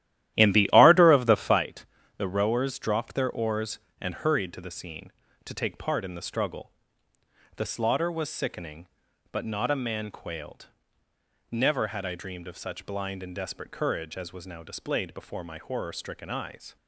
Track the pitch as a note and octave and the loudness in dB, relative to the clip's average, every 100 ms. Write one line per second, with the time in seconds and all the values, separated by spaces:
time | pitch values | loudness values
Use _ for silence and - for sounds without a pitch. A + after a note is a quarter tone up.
0 | _ _ _ - G#2+ G#2 G2+ A2+ C#3+ F3 | _ _ _ 4 6 6 8 10 10 10
1 | E3+ C#3+ A#2+ G#2 - G2 D#2+ - - _ | 8 8 6 4 4 2 2 -10 -20 _
2 | _ - G2 G2 G#2 A#2+ C3+ - - G#2+ | _ -6 -2 0 0 0 -2 -4 -2 -2
3 | - - C3 - A2+ G#2+ A2 - _ _ | -2 -4 -4 -2 -2 -2 -4 -8 _ _
4 | F#2 E2+ D#3 C#3+ F2+ - F2+ - F2+ D#2+ | -8 -2 0 0 -2 -8 -8 -8 -10 -12
5 | - _ _ _ - - B2 - - C#3 | -16 _ _ _ -14 -4 -4 -4 -4 -2
6 | F#2 F2 - - G2 D#2+ - _ _ _ | -4 -8 -6 -2 -4 -4 -14 _ _ _
7 | _ _ _ _ _ - G#2+ - A2+ C#3 | _ _ _ _ _ -6 -4 0 0 2
8 | E3+ E3 D3+ - C3 - E2 D2+ F2+ _ | 0 -2 -4 -4 -4 -6 -10 -12 -18 _
9 | _ _ _ G#2+ A2+ G#2 A#2+ C#3+ A#2+ A2 | _ _ _ -6 -4 -2 0 0 -2 -4
10 | G#2+ - - E2 D2+ - - _ _ _ | -6 -10 -10 -10 -10 -16 -20 _ _ _
11 | _ _ _ _ _ A#2 C3+ C#3 G#2+ G#2 | _ _ _ _ _ 0 0 2 -2 -4
12 | F#2+ F2+ F#2+ F2+ F2 - F#2 F2+ - G2 | -6 -6 -8 -10 -10 -10 -8 -8 -6 -4
13 | G2 G2 F#2 F#2 F#2 - F2 - D3 F2+ | -4 -6 -8 -6 -8 -8 -12 -4 -2 -2
14 | D#2+ F#2 F2 F#2 F2+ E2+ E2 - - C3+ | -6 -8 -10 -10 -12 -12 -12 -12 -4 -4
15 | - - - G2 E2+ D#2 - B2+ F2 - | -4 -10 -10 -10 -8 -12 -8 -6 -6 -8
16 | - E2+ E2+ B2+ F2+ - - - | -10 -12 -8 -8 -8 -14 -20 -20